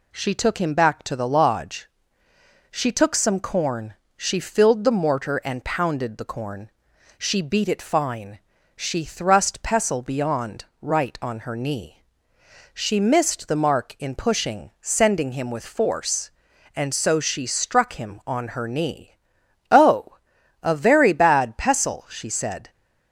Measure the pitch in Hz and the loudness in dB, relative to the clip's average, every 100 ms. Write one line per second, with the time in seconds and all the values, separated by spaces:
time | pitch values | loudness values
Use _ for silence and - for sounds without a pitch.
0 | _ - - 190 226 208 165 151 165 - | _ -6 -4 0 0 0 -2 4 4 2
1 | - 127 123 147 147 104 71 - - _ | -10 -4 0 4 4 2 -6 -16 -18 _
2 | _ _ _ _ _ _ _ - 247 - | _ _ _ _ _ _ _ -4 -4 2
3 | 311 - 226 190 - 190 147 117 110 - | 2 2 -2 -2 -2 -2 -2 -4 -8 -16
4 | _ _ - 185 - - 214 226 226 220 | _ _ -4 -4 -2 4 4 6 2 2
5 | 156 135 - 139 135 127 - - 175 143 | 2 0 -2 -4 -4 -8 -6 -2 -2 -2
6 | 123 107 113 - 104 101 107 _ _ _ | -6 -8 -10 -8 -8 -10 -14 _ _ _
7 | _ _ - 202 147 208 190 160 - 160 | _ _ -4 -4 0 -2 0 -4 -2 -2
8 | 143 117 101 104 _ _ _ - - 175 | -2 -6 -10 -18 _ _ _ -10 -6 -6
9 | 147 - 175 196 - - - 220 - 127 | -6 -4 4 4 4 -6 -2 -2 0 -4
10 | 120 135 147 139 117 - - _ 143 156 | -4 -2 0 -2 -4 -12 -20 _ -2 0
11 | 123 - 127 113 123 117 131 135 80 _ | 0 -6 -8 -8 -8 -6 -6 -6 -10 _
12 | _ _ _ _ _ - - - - 208 | _ _ _ _ _ -20 -20 -8 -2 2
13 | 202 330 - - - 151 151 135 - - | 4 4 2 -6 -4 0 2 0 -2 -10
14 | 139 131 240 220 139 104 - _ - - | -10 -4 -2 -2 -4 -8 -14 _ -6 2
15 | 214 190 135 131 123 117 - - 214 82 | 2 2 -2 -4 -6 -8 -8 -2 -2 -2
16 | - - - _ _ _ _ - 143 - | -4 -6 -8 _ _ _ _ -6 -4 -2
17 | 180 160 147 - 123 - - 247 240 - | 0 0 -2 -6 -6 -6 0 0 0 -8
18 | 113 - - 123 117 131 117 127 160 - | -12 -12 -8 -8 -6 -8 -6 -4 -6 -8
19 | - _ _ _ _ _ _ 254 302 110 | -18 _ _ _ _ _ _ 8 8 4
20 | - _ _ _ _ _ 156 156 175 302 | -4 _ _ _ _ _ -2 2 4 6
21 | 254 143 165 143 123 - 247 269 - 85 | 6 6 6 6 2 -2 -2 0 -2 -6
22 | - - 113 - 120 90 - _ _ _ | -14 -14 -8 -6 -6 -8 -14 _ _ _
23 | _ | _